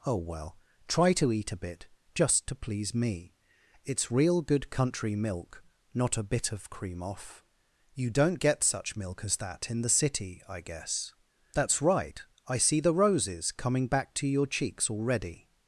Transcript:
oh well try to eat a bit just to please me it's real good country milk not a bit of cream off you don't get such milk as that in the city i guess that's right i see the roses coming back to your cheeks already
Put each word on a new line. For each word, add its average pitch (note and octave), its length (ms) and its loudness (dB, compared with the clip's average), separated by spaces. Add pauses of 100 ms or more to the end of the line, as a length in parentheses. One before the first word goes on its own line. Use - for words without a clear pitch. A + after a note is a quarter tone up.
oh B2 120 2
well E2 400 -6 (300)
try F3+ 260 4
to C3+ 180 4
eat G#2+ 200 -2
a F#2+ 60 -6
bit F2 300 -10 (260)
just - 340 2
to C3 80 -6
please G#2 380 -4
me G#2 400 -2 (520)
it's - 260 -2
real E3 300 4
good C#3+ 280 0
country A2+ 460 0
milk G#2 480 -4 (300)
not B2 240 0
a A2+ 60 -2
bit - 280 -2
of - 180 -10
cream F2 340 -8
off - 400 -10 (500)
you B2+ 160 -2
don't C#3+ 320 4
get - 240 2
such - 320 -2
milk F#2+ 300 -8
as G2 120 0
that F#2+ 340 -8
in A#2 100 -2
the A#2 80 -2
city G2 580 0
i F2+ 140 -10
guess - 520 -8 (400)
that's - 280 0
right C#3+ 400 0 (260)
i C3 100 -2
see D3+ 220 2
the D#3 140 4
roses D#3 580 2
coming B2+ 360 0
back C3+ 280 0
to C#3+ 120 -2
your C#3 200 2
cheeks - 420 -2
already G#2+ 600 -2 (200)